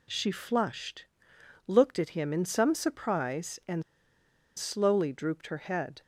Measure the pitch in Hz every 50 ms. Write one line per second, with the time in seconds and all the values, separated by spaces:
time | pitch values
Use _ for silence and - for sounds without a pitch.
0 | _ - - - - 214 185 - - - 233 233 214 143 - - - - - -
1 | - _ _ _ _ _ - - - - - - _ - 190 226 269 - _ -
2 | 160 - - 170 147 147 151 165 180 - - - 226 285 320 - - 311 - -
3 | - 233 196 165 131 123 131 156 175 - - - _ - 175 165 165 _ _ _
4 | _ _ _ _ _ _ _ _ _ _ _ - - - - 208 202 202 202 202
5 | 170 143 127 - 147 160 160 - - - 170 147 - - 185 175 143 - 143 -
6 | _